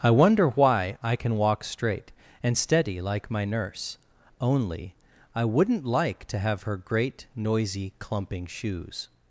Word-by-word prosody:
I 120 Hz, -, +7 dB
wonder 170 Hz, -, +8 dB
why 125 Hz, -8 st, +4 dB
I 115 Hz, +1 st, +1 dB
can 120 Hz, -2 st, -1 dB
walk 105 Hz, 0 st, +2 dB
straight -, -, -3 dB, 0.3 s
and 120 Hz, -1 st, +1 dB
steady 155 Hz, -, +2 dB
like 100 Hz, +2 st, -4 dB
my 105 Hz, -3 st, -2 dB
nurse 110 Hz, +2 st, -4 dB, 0.4 s
only 105 Hz, -9 st, -1 dB, 0.4 s
I 115 Hz, 0 st, +1 dB
wouldn't 180 Hz, -, +3 dB
like 120 Hz, +1 st, 0 dB
to 105 Hz, -, -5 dB
have 105 Hz, -1 st, -1 dB
her 105 Hz, -, -3 dB
great, 110 Hz, +7 st, -2 dB
noisy, 110 Hz, -3 st, -2 dB
clumping 95 Hz, -3 st, -6 dB
shoes. 90 Hz, 0 st, -7 dB
110 Hz, 150 wpm, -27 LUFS, 100-120 Hz, 0.4 s, wonder